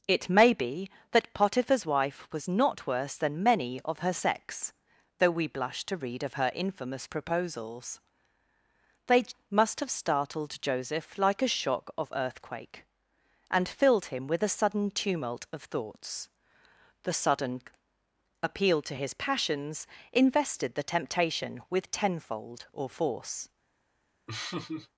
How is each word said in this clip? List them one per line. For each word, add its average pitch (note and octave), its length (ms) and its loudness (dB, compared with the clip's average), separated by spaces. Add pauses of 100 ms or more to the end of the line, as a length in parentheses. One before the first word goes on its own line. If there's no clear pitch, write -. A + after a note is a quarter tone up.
It - 220 0
may A3 240 8
be D3 360 -4 (220)
that - 220 2
Potiphar's A#3 520 2
wife C#3 460 0
was D#3 160 -6
not G#3+ 400 0
worse C3+ 280 -2
than D3+ 280 -2
many C#3 420 2
of D#3 140 -4
her F3+ 140 0
sex, - 600 -4 (460)
though F3+ 120 6
we E3 160 -2
blush B2+ 380 -6
to G3 120 -4
read B2+ 260 -6
of C#3+ 100 -4
her C3 220 0
infamous C3+ 520 -6
proposals. D3 920 -6 (1080)
They B3 180 4 (240)
must G#3+ 300 2
have C#4 120 -6
startled D3 680 -2
Joseph C3+ 560 -4
like G3 240 2
a C4 60 2
shock - 500 -2
of D3 180 -4
earthquake, - 680 -8 (640)
and F3+ 200 2
filled B3+ 360 4
him C3 220 -6
with E3 140 0
a G#3 80 2
sudden G#3 400 0
tumult D3+ 640 -2
of D3+ 100 -10
thoughts. - 640 -8 (760)
The F3+ 100 0
sudden C3 480 0 (840)
appeal E3 380 2
to C#3+ 140 -8
his C3+ 200 -4
passions D3+ 720 -4 (260)
invested C4 640 2
the D3 80 -2
temptation C#3 840 -2
with F#3 240 -2
tenfold A#2+ 800 -4
or C#3 160 -4
force. - 640 -4 (1500)